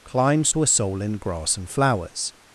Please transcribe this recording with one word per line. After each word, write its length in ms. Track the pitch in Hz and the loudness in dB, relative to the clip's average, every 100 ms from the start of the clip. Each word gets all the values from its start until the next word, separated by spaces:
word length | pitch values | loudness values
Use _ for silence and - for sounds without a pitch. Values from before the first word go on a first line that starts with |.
Climbs 500 | - 127 131 151 151 | -2 2 4 4 2
to 140 | 160 | 2
a 40 | 156 | 2
soul 360 | - 101 95 | 2 0 -2
in 160 | 104 107 | -4 -4
grass 400 | 104 82 78 - | -4 -4 -4 -6
and 100 | 90 | -4
flowers. 640 | - 135 107 82 - - - - | 0 2 2 -4 -8 -10 -10 -20